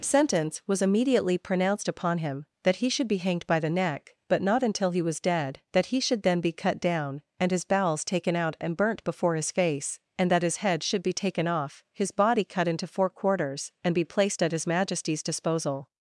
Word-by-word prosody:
Sentence 180 - +2
was 195 -1 0
immediately 200 -2 +3
pronounced 190 +4 0
upon 170 -2 -1
him, 145 -3 -5 0.2
"that 185 0 +4
he 250 +6 0
should 275 +1 +1
be 205 -4 0
hanged 180 -2 -1
by 165 -1 +3
the 160 -1 -2
neck, 175 -3 -2
but 180 -2 +2
not 215 +8 +2
until 200 -5 +1
he 180 0 0
was 165 -2 -2
dead; 165 -7 -1
that 185 -1 +4
he 260 - 0
should 250 -5 +1
then 180 -2 +3
be 170 -1 +1
cut 180 +2 -2
down, 150 -6 -2 0.2
and 180 0 +2
his 180 -2 0
bowels 185 -6 +1
taken 180 -2 -1
out 165 -3 -1
and 170 - -4
burnt 205 +3 0
before 170 0 0
his 155 0 -1
face; 160 -7 0 0.2
and 185 -1 +2
that 175 -1 +4
his 170 -1 +1
head 180 -7 0
should 200 +3 0
be 185 -1 0
taken 175 -2 -1
off, 155 -4 -3
his 200 -3 -1
body 210 +4 +3
cut 180 -2 -2
into 170 +2 -2
four 190 +2 0
quarters, 165 -8 -2
and 180 - +2
be 175 0 +2
placed 200 +6 0
at 165 -2 +2
his 160 -1 -2
majesty's 170 -3 0
disposal." 155 -4 -2
180 Hz, 215 wpm, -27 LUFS, 165-195 Hz, 0.2 s, that